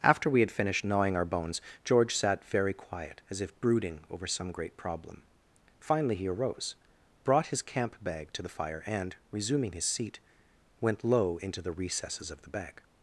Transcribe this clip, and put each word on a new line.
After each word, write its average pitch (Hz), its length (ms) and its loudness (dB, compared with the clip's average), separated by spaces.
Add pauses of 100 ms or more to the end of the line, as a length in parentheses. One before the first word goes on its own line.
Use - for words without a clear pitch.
After 156 260 6
we 135 100 6
had 110 120 6
finished 101 340 0
gnawing 101 300 4
our 87 100 2
bones, 82 360 -4 (240)
George 120 300 6
sat 101 300 0
very 98 280 2
quiet - 560 -12
as 95 100 -8
if 98 220 -6
brooding 98 480 2
over 90 160 -8
some 90 260 -4
great 82 240 -8
problem. 82 480 -8 (560)
Finally 151 360 2
he 95 120 -4
arose, 104 480 -4 (480)
brought 139 240 4
his - 140 -4
camp - 420 -4
bag 80 300 -6
to - 80 -8
the 87 80 -8
fire, 80 400 -6
and, 95 300 -4 (140)
resuming 107 420 -2
his 82 120 -6
seat, - 360 -4 (600)
went 113 240 2
low 107 340 4
into 95 220 -6
the 85 120 -4
recesses - 580 -6
of - 120 -14
the - 80 -18
bag. 87 300 -10 (220)